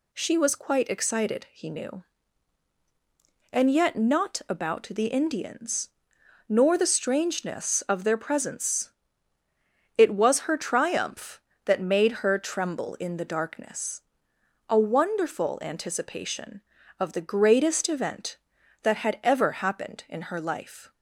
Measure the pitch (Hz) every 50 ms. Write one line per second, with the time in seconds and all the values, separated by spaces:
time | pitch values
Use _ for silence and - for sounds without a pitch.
0 | _ _ _ - - - 330 330 294 285 - - - - 277 269 - - - -
1 | - - 226 226 220 - - - - _ _ - - 160 156 - 185 - - 190
2 | - _ _ _ _ _ _ _ _ _ _ _ _ _ _ _ _ _ _ _
3 | _ _ _ _ _ _ _ _ _ _ - 247 262 262 269 311 349 - - -
4 | 220 233 285 330 392 - - - - - 185 170 170 160 165 - - - 190 214
5 | 220 - - 262 302 320 277 185 - - - - - 226 - - - _ _ _
6 | _ _ _ _ _ - _ _ _ - 214 226 262 311 349 349 370 320 - -
7 | - 254 254 294 330 349 311 - - 175 - - - - - - - - 196 180
8 | 190 214 220 220 - - 294 294 - 165 - - - - - - - - _ _
9 | _ _ _ _ _ _ _ _ _ _ _ _ _ _ _ _ _ _ _ -
10 | 226 214 214 196 214 247 277 - - - 320 302 - - - 247 285 349 359 -
11 | 98 80 - - - - - - _ _ _ _ _ - 190 190 185 185 190 202
12 | 214 226 233 - - 196 196 196 - - - 196 185 180 170 - - - - -
13 | 180 175 175 170 170 165 165 160 160 160 - - - - - - - - - -
14 | _ _ _ _ _ _ _ _ _ _ _ _ _ - 226 220 214 208 226 269
15 | 311 392 440 415 262 - - - 170 - - - - - 151 - - 175 - -
16 | - - - - - - - - - - - 202 _ _ _ _ - - - _
17 | 190 165 - 175 170 - - 202 208 214 226 254 294 320 311 - - - 320 262
18 | 214 160 - - - - - _ _ _ _ _ _ _ _ _ - 214 214 -
19 | - 220 208 - - 233 277 254 220 156 139 - - 190 202 - - - - -
20 | - _ - 160 175 - 185 170 160 165 151 - - - - - - - _ _